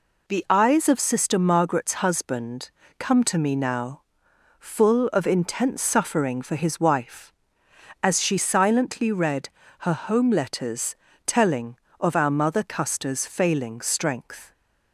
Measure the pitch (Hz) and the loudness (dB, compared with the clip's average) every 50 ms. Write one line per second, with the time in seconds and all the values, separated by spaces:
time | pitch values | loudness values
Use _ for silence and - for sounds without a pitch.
0 | _ _ _ _ _ _ 202 185 - - 190 196 214 240 285 320 - 302 277 - | _ _ _ _ _ _ -4 -4 2 2 4 6 6 6 4 4 4 2 2 2
1 | - - 240 214 - - 220 190 180 180 175 170 175 170 - 165 - - - - | 2 -2 0 -2 0 0 2 2 4 4 4 4 2 2 -2 -4 -4 -4 -4 0
2 | - 185 170 - - - 131 120 117 117 120 127 - - _ _ _ _ _ _ | 0 0 0 -2 -4 -4 -6 -6 -6 -8 -10 -12 -12 -16 _ _ _ _ _ _
3 | - - 254 247 233 - - 165 151 143 139 139 135 127 127 123 120 123 139 _ | -2 2 2 2 2 2 0 0 0 0 0 0 0 -2 -2 -2 -4 -8 -10 _
4 | _ _ _ _ _ _ _ _ _ _ _ _ - - - - 220 208 233 247 | _ _ _ _ _ _ _ _ _ _ _ _ -20 -14 2 2 4 4 4 2
5 | 254 - - 196 170 165 185 180 170 - - - 233 285 - - - - - 233 | 0 0 0 0 0 2 2 2 0 -2 -2 -2 -2 -2 -2 -2 -4 0 0 0
6 | 180 - - 170 143 131 123 127 127 - 165 143 165 165 - - 165 160 147 131 | 0 0 -2 -2 -2 0 -4 -6 -6 -6 -6 -2 -2 -4 -2 2 2 2 2 2
7 | 120 - - - - - _ _ _ _ _ _ _ _ _ - - - - _ | -2 -8 -18 -20 -20 -20 _ _ _ _ _ _ _ _ _ -20 -20 -20 -6 _
8 | - 190 185 - - - 202 180 - - - 190 190 208 226 240 254 - - - | 0 0 0 0 -2 -2 -2 -2 -2 0 2 2 4 4 4 2 0 -2 -4 -4
9 | 240 220 214 185 165 156 143 135 - - _ _ _ - _ _ - 180 160 - | -4 -2 0 0 -2 -2 -2 -4 -8 -12 _ _ _ -20 _ _ -2 -2 -2 -2
10 | - - 214 240 247 247 220 170 131 - - - 131 120 113 123 - - - _ | -2 -2 0 2 2 2 2 0 -2 -4 -8 -8 -8 -8 -6 -6 -8 -8 -8 _
11 | _ _ _ _ _ - - 240 226 185 147 123 117 117 123 _ _ _ _ _ | _ _ _ _ _ -2 2 2 4 4 2 -2 -6 -10 -16 _ _ _ _ _
12 | - 175 - 170 147 147 143 147 151 160 156 214 - - - - 147 - - - | -2 0 2 2 2 2 2 2 2 2 0 -2 -4 -4 -4 -4 -4 -4 -4 -4
13 | - 135 135 127 - - - - 190 175 160 143 127 113 113 117 - - - - | -4 -4 -4 -4 -6 -8 -2 0 0 2 2 0 -4 -6 -10 -8 -6 -6 -4 -2
14 | - 156 127 117 - _ - - - - _ _ _ _ _ _ _ _ | -2 -2 -2 -4 -10 _ -20 -20 -20 -20 _ _ _ _ _ _ _ _